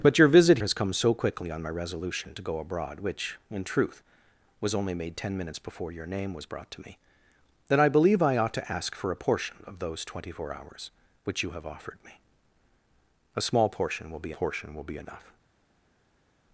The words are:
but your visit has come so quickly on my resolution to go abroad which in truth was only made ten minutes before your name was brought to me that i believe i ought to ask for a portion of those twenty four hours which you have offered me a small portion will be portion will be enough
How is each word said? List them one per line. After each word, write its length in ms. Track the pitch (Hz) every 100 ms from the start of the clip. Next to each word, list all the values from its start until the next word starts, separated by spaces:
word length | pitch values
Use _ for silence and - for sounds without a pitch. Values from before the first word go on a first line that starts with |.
but 160 | 143 139
your 100 | 151
visit 320 | 165 170 151
has 140 | 104
come 200 | - 101
so 200 | 92 117
quickly 360 | 110 107 - 87
on 120 | 80
my 80 | 80
resolution 640 | 82 85 87 90 - -
to 80 | -
go 180 | 98 80
abroad 400 | 78 87 73 73
which 380 | 98 - - - _
in 140 | 104
truth 400 | 92 - 110 - _ _ _ _ _ _
was 160 | 104 101
only 180 | 98
made 220 | 87 82 85
ten 200 | 104 95
minutes 220 | 85 76
before 340 | - - 85
your 140 | 85 82
name 280 | 95 98
was 120 | 82 -
brought 240 | 76 -
to 100 | -
me 180 | - - _ _ _ _ _ _ _
that 120 | 139
i 80 | 147
believe 340 | 147 175 208
i 160 | 156 123
ought 160 | 110
to 180 | - -
ask 220 | 87 -
for 160 | - 98
a 60 | 87
portion 400 | - 117 - - -
of 140 | 95
those 260 | 87 80 -
twenty 240 | 90 80
four 240 | - 76
hours 380 | 71 71 - - _ _ _
which 200 | - 98
you 80 | 92
have 140 | 85 78
offered 320 | 76 - -
me 80 | - - _ _ _ _ _ _ _ _ _ _ _ -
a 60 |
small 280 | - 120 107
portion 400 | - 85 - 80
will 100 | 80
be 120 | 80
portion 420 | 76 82 - -
will 100 | 76
be 120 | 73 76
enough 360 | - - - _ _ _ _ _ _ _ _ _ _ _ _